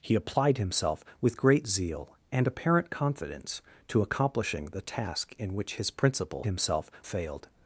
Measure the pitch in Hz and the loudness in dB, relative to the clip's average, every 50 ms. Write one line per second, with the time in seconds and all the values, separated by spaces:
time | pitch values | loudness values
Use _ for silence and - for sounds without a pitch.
0 | - - 113 104 - - - 139 135 147 131 113 101 92 92 - - 80 78 - | 2 4 2 2 2 2 0 4 4 4 4 2 0 0 0 0 0 0 -2 -2
1 | - - - _ - 120 - - - 131 139 147 151 113 92 98 92 85 78 71 | -8 -20 -8 _ 0 0 2 4 6 6 6 6 2 -2 -4 -2 -2 -4 -4 -6
2 | 65 - - _ _ _ - 131 123 131 - - - 165 170 170 170 - - - | -8 -12 -18 _ _ _ 0 0 0 0 -2 0 2 4 4 4 2 -2 -4 -2
3 | 147 143 143 - - 71 - 67 - - - - _ - - - _ - - 113 | -2 -2 0 -2 -6 -8 -8 -10 -10 -12 -12 -12 _ -20 -20 -20 _ 0 2 2
4 | 104 - - - 139 131 - 120 107 - - 80 73 80 - 98 - - - - | 2 2 0 0 0 2 2 -2 -2 -2 -4 -4 -6 -6 -8 -10 -10 -6 -6 -4
5 | 113 90 82 - - - - - 113 95 95 101 104 - - - 104 - - - | -4 -4 -4 -6 -8 -8 -8 -8 -6 -4 -4 -4 -6 -6 -6 -6 -6 -6 -2 2
6 | - 135 131 - 92 - 73 67 - 104 92 90 - - 85 78 78 - - - | 2 2 2 0 -6 -4 -4 -4 -2 -2 -2 -2 0 0 0 0 -2 -4 -18 -18
7 | - - - 95 85 78 71 - - - _ _ _ | -12 -6 -4 -4 -4 -4 -8 -10 -14 -18 _ _ _